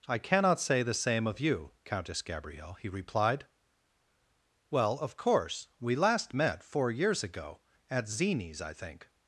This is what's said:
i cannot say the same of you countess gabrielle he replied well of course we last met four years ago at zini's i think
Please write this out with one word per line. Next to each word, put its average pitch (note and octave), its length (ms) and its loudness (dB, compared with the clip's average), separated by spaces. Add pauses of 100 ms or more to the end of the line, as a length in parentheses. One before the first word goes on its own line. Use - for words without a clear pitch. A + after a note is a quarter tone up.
i A#2+ 100 0
cannot F#3 420 6
say B2+ 220 2
the A#2 140 0
same A2+ 320 2
of G#2+ 120 -2
you A#2 340 -2 (120)
countess F2 380 -4
gabrielle D#2 500 -10
he G2+ 160 -10
replied G#2+ 560 0 (1300)
well A#2+ 260 4
of C#3+ 180 -6
course - 520 0 (120)
we A#2+ 160 0
last G3+ 400 0
met C3 300 0
four C3 260 -2
years B2 320 0
ago D#2+ 380 -10 (300)
at B2 180 -2
zini's G#2+ 540 -2
i D#2 120 -6
think - 360 -14 (180)